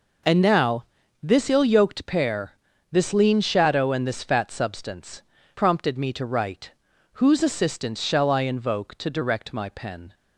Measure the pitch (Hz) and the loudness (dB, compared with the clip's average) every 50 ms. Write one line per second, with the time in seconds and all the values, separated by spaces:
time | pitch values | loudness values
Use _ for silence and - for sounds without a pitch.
0 | _ _ _ _ _ 160 170 180 185 202 220 175 135 120 117 117 - _ _ _ | _ _ _ _ _ 2 2 4 4 4 4 4 2 0 -2 -4 -8 _ _ _
1 | _ _ _ _ - 151 226 277 - - 269 277 285 240 220 214 208 190 - - | _ _ _ _ 0 2 2 2 4 2 2 2 4 4 4 4 4 4 0 -12
2 | - - - 175 143 120 107 104 101 - _ _ _ _ _ _ _ _ 156 180 | -10 -4 -2 -2 0 0 -2 -4 -8 -10 _ _ _ _ _ _ _ _ 0 0
3 | 180 - 196 202 208 214 214 214 196 - - 190 165 156 143 139 131 135 135 127 | 0 2 2 4 4 4 4 2 0 2 2 2 4 4 2 2 0 0 -2 -2
4 | 127 131 123 - - - 135 120 110 - - - 127 110 101 - - - 95 87 | -2 -4 -6 -8 -2 0 0 0 0 -4 -4 -4 -4 -4 -4 -10 -12 -12 -12 -12
5 | - - - - _ _ _ _ _ _ _ - 208 185 170 165 - 151 127 127 | -14 -18 -20 -20 _ _ _ _ _ _ _ 0 2 2 2 2 -2 -4 -4 -2
6 | 139 131 127 - 131 117 127 120 107 98 92 _ - - _ _ _ _ _ _ | -4 -4 -4 -6 -6 -4 -2 -2 -2 -4 -6 _ -18 -20 _ _ _ _ _ _
7 | _ _ _ - 247 277 302 285 320 285 - - 185 156 - - - 117 110 - | _ _ _ 2 2 4 4 4 2 -2 0 0 -2 -2 -2 -6 -8 -8 -6 -6
8 | - - 160 147 143 143 139 135 131 131 127 127 117 127 107 104 101 - - _ | -4 -2 0 2 2 2 2 0 0 -2 -4 -4 -2 -4 -4 -4 -6 -10 -16 _
9 | - 165 135 156 135 123 113 110 _ - - 113 101 98 _ - - 107 90 85 | -8 -6 -6 -4 -2 -2 -2 -4 _ -10 -8 -8 -8 -8 _ -12 -12 -12 -12 -12
10 | 87 92 _ _ _ _ _ | -16 -20 _ _ _ _ _